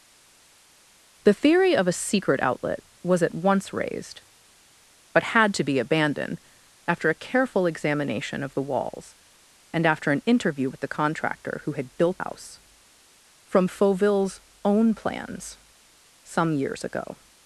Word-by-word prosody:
The 210 - +8
theory 350 - +5
of 190 - +3
a 180 - +3
secret 195 +3 0
outlet - - -2 0.2
was 180 0 +2
at 165 - +1
once 195 +2 +1
raised, - - -7 0.9
but - - +3
had 220 -3 +6
to - - 0
be 140 -2 0
abandoned 150 -3 0 0.5
after 165 -2 +2
a - - 0
careful 250 -7 0
examination 150 -4 -3
of 135 -1 -8
the 135 - -1
walls 135 -2 -6 0.6
and 165 0 -1
after 155 -1 +3
an 140 - +1
interview 175 - +1
with - - -17
the 140 - -5
contractor 150 +1 -3
who 155 - -4
had 140 -3 -9
built 175 +2 +1
house, - - -10 0.8
from 195 -3 +3
Fauville's 195 0 +1 0.2
own 215 +2 +4
plans, - - -8 0.7
some 165 -3 0
years 135 -2 -3
ago. - - -7
175 Hz, 140 wpm, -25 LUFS, 150-205 Hz, 0.9 s, The